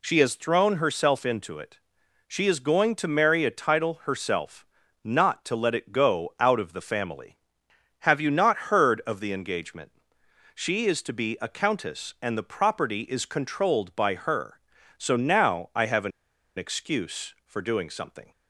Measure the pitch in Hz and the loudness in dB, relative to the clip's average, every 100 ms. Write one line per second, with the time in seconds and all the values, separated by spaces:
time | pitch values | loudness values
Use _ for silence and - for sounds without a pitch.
0 | - 165 131 - - 170 208 185 156 - | 2 4 4 2 2 4 4 2 -2 2
1 | 147 135 127 113 - 76 - - _ _ | 2 2 -2 -4 -6 -12 -14 -18 _ _
2 | _ _ _ - 196 156 131 170 220 214 | _ _ _ 0 0 0 2 2 2 0
3 | 175 147 151 165 160 - - 156 165 160 | -2 2 4 4 0 -2 0 0 0 -6
4 | - 131 - 95 73 - _ _ _ _ | -6 -6 -2 -2 -2 -14 _ _ _ _
5 | 113 135 185 - - 117 117 117 - 113 | -2 2 2 0 -6 0 0 0 -4 2
6 | 139 90 85 - 123 120 87 87 - 104 | 2 2 -4 2 2 2 -2 -10 -6 -4
7 | 92 71 - _ _ _ _ _ _ _ | -2 -4 -8 _ _ _ _ _ _ _
8 | 165 147 151 147 220 208 - 208 139 113 | 2 2 2 4 2 2 0 4 4 2
9 | - 101 104 98 92 87 80 85 73 _ | -4 -6 -4 -6 -4 -6 -8 -16 -18 _
10 | _ _ _ _ - - - 196 226 156 | _ _ _ _ -20 -8 -4 0 0 -2
11 | - 120 110 117 117 - 202 214 92 73 | -4 -4 -4 -4 -8 0 0 0 -6 -10
12 | - - 123 110 - - 202 214 131 104 | -14 -8 -4 -4 -6 0 0 0 -4 -4
13 | - 127 - 156 131 - 196 127 98 - | -6 -6 -4 -6 -6 -2 0 0 -2 -2
14 | 101 95 - 139 67 _ _ _ _ _ | 0 0 -4 -4 -6 _ _ _ _ _
15 | - 123 135 202 147 87 - 113 110 110 | -2 0 4 4 4 0 -6 -2 0 0
16 | 98 - _ _ _ - 90 - - 139 | -2 -10 _ _ _ -12 -8 -10 -4 -4
17 | 82 - - _ _ 104 95 113 85 - | -4 -10 -14 _ _ -8 -2 -2 -4 -10
18 | 90 - - _ | -12 -14 -20 _